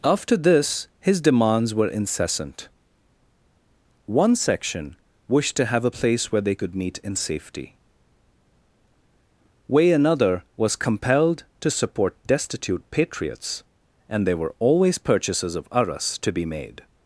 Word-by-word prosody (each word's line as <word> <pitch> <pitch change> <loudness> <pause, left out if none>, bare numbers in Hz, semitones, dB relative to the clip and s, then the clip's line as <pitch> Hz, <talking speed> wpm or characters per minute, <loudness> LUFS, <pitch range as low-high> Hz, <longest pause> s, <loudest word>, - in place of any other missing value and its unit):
After 235 +4 +3
this 155 -5 +3
his 190 -2 +2
demands 115 -6 +3
were 110 -1 +2
incessant. 85 -8 -3 1.4
One 205 - +4
section 75 - -2 0.3
wished 145 +5 +1
to 135 - +3
have 120 +1 -1
a 125 - +2
place 120 -1 0
where 105 -2 +1
they 100 -1 0
could 95 -1 -7
meet 95 -1 -5
in 100 -2 -9
safety; 80 -5 -6 1.9
way 155 +6 +5
another 145 - +3
was 110 -1 0
compelled 135 +8 +1 0.2
to - - 0
support - - -1
destitute - - -2
patriots, - - -3 0.5
and 105 -2 -2
there 90 -1 +1
were 80 0 -5
always 175 +9 +4
purchases - - 0
of - - -7
arras - - -1
to - - -2
be 85 - -4
made. 80 -2 -10
115 Hz, 130 wpm, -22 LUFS, 100-150 Hz, 1.9 s, way